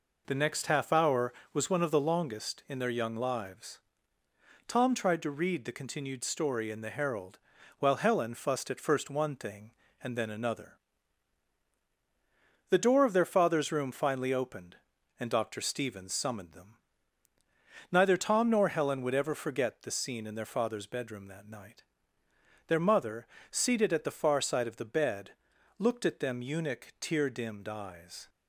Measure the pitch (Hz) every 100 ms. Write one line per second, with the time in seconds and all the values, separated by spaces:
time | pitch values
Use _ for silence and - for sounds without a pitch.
0 | _ _ - 135 151 - - 147 - 160
1 | 165 127 123 - - 147 131 180 170 151
2 | 147 170 156 107 - - - 131 123 120
3 | 113 113 127 123 95 95 - - _ _
4 | _ _ _ _ _ - - 240 254 247
5 | 190 170 160 143 180 170 117 - 131 151
6 | 135 131 - - 151 120 110 110 110 110
7 | 147 110 92 - _ _ - _ 139 135
8 | 208 208 117 120 - 131 - 131 - 139
9 | - 143 151 139 107 101 110 _ _ _
10 | 127 120 110 107 117 110 90 _ _ _
11 | _ _ _ _ _ _ _ _ _ _
12 | _ _ _ _ _ _ _ 185 233 269
13 | 269 185 165 190 175 160 143 151 135 -
14 | 143 131 131 131 127 101 87 - _ _
15 | _ _ 120 113 107 - - - 135 98
16 | 92 - 139 113 87 92 98 113 _ _
17 | _ _ _ _ _ _ _ - - 180
18 | 190 180 - 214 233 220 185 165 143 135
19 | 127 131 143 147 160 131 120 _ - -
20 | - 117 107 110 107 127 113 107 101 123
21 | 113 104 98 95 104 107 98 - _ _
22 | _ _ _ _ _ _ _ 160 175 214
23 | 117 113 - - - - - 240 196 160
24 | 226 - 156 143 - 135 117 - 117 156
25 | 143 101 98 - _ _ _ _ 214 240
26 | 175 - 135 123 123 156 160 123 - _
27 | - 160 139 117 113 104 101 107 98 87
28 | 87 - - _